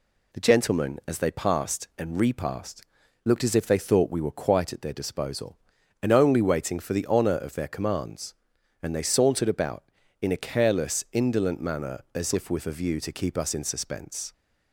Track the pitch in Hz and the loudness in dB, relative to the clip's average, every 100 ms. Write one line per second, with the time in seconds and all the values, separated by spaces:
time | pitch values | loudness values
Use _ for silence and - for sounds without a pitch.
0 | _ _ _ - 107 117 - 87 69 69 | _ _ _ -2 4 6 6 0 0 -6
1 | - 80 82 - 101 82 69 - - - | -8 -2 -2 0 0 0 -2 -8 -10 -10
2 | 82 85 120 123 73 62 - - - _ | -6 0 0 0 -6 -6 -12 -20 -20 _
3 | _ _ 117 117 120 110 - 98 - 101 | _ _ 0 0 2 0 2 0 4 4
4 | - 85 73 - - 95 82 - 76 71 | 4 0 -4 -2 2 2 0 -8 -10 -8
5 | 69 - 69 69 - - _ _ _ _ | -8 -6 -6 -8 -12 -16 _ _ _ _
6 | 107 117 143 127 98 85 - 87 - 98 | 4 6 8 6 4 2 0 -6 -2 -2
7 | - 113 113 87 - - 73 - 104 90 | 2 2 2 0 -4 -6 -6 -4 -2 -2
8 | 60 53 - _ _ _ _ _ 82 80 | -6 -12 -16 _ _ _ _ _ -4 -4
9 | 80 - 131 127 110 98 78 52 _ _ | -2 2 2 2 0 0 -4 -6 _ _
10 | _ _ 98 90 - 117 117 95 73 - | _ _ -2 -2 -2 2 2 2 0 -4
11 | - 113 127 113 95 - 85 76 69 64 | -2 0 2 2 0 -2 -4 -4 -6 -8
12 | _ 85 85 95 - 85 - 78 90 78 | _ -6 -2 -2 -2 -4 -4 -4 -2 -2
13 | 78 - 90 87 78 76 71 67 - 57 | -4 -4 -4 -2 -4 -4 -6 -8 -8 -10
14 | - - - _ _ _ _ | -10 -12 -12 _ _ _ _